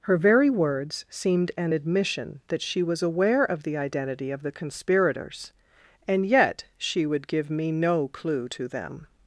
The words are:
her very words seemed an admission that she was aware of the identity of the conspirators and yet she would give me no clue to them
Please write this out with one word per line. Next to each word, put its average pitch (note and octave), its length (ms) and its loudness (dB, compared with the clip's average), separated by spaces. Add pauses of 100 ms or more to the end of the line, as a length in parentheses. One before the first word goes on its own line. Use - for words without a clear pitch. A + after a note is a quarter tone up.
her F#3 120 4
very A3+ 320 6
words D3+ 640 -2
seemed F3+ 460 0
an E3+ 160 0
admission D#3+ 760 -2
that D#3+ 140 -2
she - 200 -2
was E3+ 220 0
aware G3 400 2
of D#3+ 200 -2
the D3+ 120 -4
identity C3+ 560 -4
of C#3 120 -8
the D3 80 -4
conspirators - 1000 -2 (560)
and F#3+ 180 2
yet G3+ 380 2 (140)
she - 280 -2
would D3 220 -2
give D3+ 220 -2
me D#3 220 -2
no D#3+ 360 2
clue C3+ 400 -4
to B2 200 -6
them C3+ 400 -8 (180)